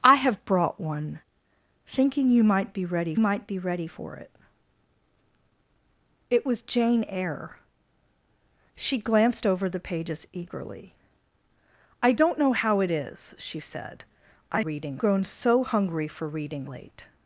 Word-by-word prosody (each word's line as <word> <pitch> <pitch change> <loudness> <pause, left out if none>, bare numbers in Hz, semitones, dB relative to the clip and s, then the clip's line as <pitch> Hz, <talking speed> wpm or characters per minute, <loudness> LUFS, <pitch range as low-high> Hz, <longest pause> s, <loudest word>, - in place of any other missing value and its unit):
"I 260 +2 +12
have 260 -7 +1
brought 185 0 +1
one, 150 -3 -6 0.7
thinking 270 0 +2
you 240 -2 +7
might 195 -2 +3
be 190 -4 -3
ready 170 -2 -2
might 205 -2 +2
be 195 -3 -5
ready 175 -2 -3
for 160 - -12
it." - - -17 2.0
It 485 -8 +3
was 245 -4 -1
"Jane 235 -1 +2
Eyre." 185 -2 -6 1.2
She 270 - 0
glanced 225 +1 +3
over 190 -1 +2
the 185 0 -5
pages 165 -3 -6
eagerly. 180 -1 -11 1.1
"I 245 +1 +7
don't 310 +6 +3
know 280 -3 +4
how 215 -3 +2
it 190 -2 +1
is," 150 -5 -5
she - - -7
said, - - -10 0.5
"I - - +1
reading 150 -3 -5
grown 195 0 +2
so 240 +5 +2
hungry 185 -10 -1
for 160 +1 -8
reading 150 -2 -7
late. 130 -3 -14
195 Hz, 140 wpm, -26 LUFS, 165-235 Hz, 2.0 s, I